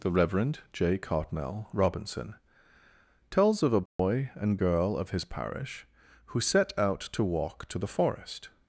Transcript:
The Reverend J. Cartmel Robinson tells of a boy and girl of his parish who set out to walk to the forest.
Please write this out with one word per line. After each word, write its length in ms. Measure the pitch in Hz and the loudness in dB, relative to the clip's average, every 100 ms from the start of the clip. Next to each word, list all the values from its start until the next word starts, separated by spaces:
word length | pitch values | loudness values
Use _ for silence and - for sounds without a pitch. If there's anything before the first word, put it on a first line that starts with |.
The 100 | 95 | 4
Reverend 500 | 90 85 92 127 - - | 4 4 2 0 -4 -12
J. 240 | - 87 92 | 0 0 0
Cartmel 720 | - 80 76 80 67 107 110 | 0 -2 -2 -6 -6 -8 -6
Robinson 600 | - 92 85 92 - 62 - _ _ _ _ _ _ _ _ _ | 0 2 0 -8 -10 -10 -14 _ _ _ _ _ _ _ _ _
tells 320 | - 208 214 | 2 4 4
of 100 | 147 | 2
a 80 | 110 | 2
boy 500 | 92 - 92 123 135 | 0 0 0 2 -2
and 240 | - 104 98 | -2 0 2
girl 420 | 92 85 92 78 | 4 4 2 0
of 120 | 95 | -2
his 140 | 92 | -4
parish 640 | - - 55 - 131 - - _ - - - | -4 -6 -6 -6 -10 -12 -18 _ -20 -20 -6
who 140 | 120 | -2
set 360 | - - 190 - | 2 2 2 0
out 220 | 101 92 - | 0 0 -6
to 100 | - | -2
walk 460 | 101 82 76 - - | 0 0 -2 -6 -10
to 100 | 92 | -8
the 80 | 98 | -4
forest. 600 | - 170 - - - - _ | 0 0 -2 -12 -16 -16 _